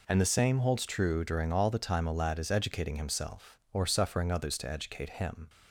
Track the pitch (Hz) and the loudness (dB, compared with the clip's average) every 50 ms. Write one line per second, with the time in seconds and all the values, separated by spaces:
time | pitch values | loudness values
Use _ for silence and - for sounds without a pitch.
0 | - - 95 95 92 - - - 120 131 131 131 123 127 127 117 - - - - | 0 4 4 4 4 4 4 4 4 4 4 4 4 2 2 0 -2 -6 0 0
1 | 95 87 80 82 82 - 80 82 80 80 85 92 101 107 110 113 - - 92 85 | 2 2 2 0 0 0 0 0 0 2 2 4 2 2 2 -2 -2 0 0 2
2 | 82 80 80 82 80 80 80 82 80 - 101 104 - - - - 82 78 73 76 | 2 0 0 0 0 0 0 -2 -2 0 0 0 0 -2 -4 -4 -4 -4 -4 -4
3 | 78 71 - - 78 - 50 - - - - _ _ _ - 98 92 - - - | -4 -4 -4 -4 -4 -6 -8 -14 -18 -20 -20 _ _ _ -2 -2 0 2 2 2
4 | 101 - - 92 87 87 87 85 78 73 - - - 62 78 78 - - - - | 0 0 0 -2 0 0 0 0 -2 -4 -6 -6 -6 -6 -6 -6 -8 -10 -8 -10
5 | 71 - - - 98 78 - - 80 - - - - - | -10 -10 -6 -6 -6 -6 -6 -10 -16 -18 -18 -20 -20 -20